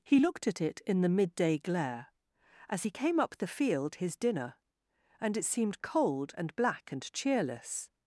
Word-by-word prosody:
He 280 -2 +7
looked 330 +2 +3
at 215 -7 0
it 155 -2 -2
in 195 -3 +3
the 180 - +5
midday 175 -4 +3
glare, 150 -7 -3 0.6
as 200 -5 -2
he 220 - -1
came 315 +8 +1
up - - 0
the - - -3
field 150 - 0
his 180 -3 -3
dinner, 240 0 -1 0.6
and 220 -1 0
it 215 - -1
seemed 220 -5 +1
cold 140 - +1
and 165 -3 -5
black 240 -9 0
and 135 -2 -7
cheerless. 275 -1 -1
195 Hz, 180 wpm, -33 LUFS, 160-240 Hz, 0.6 s, He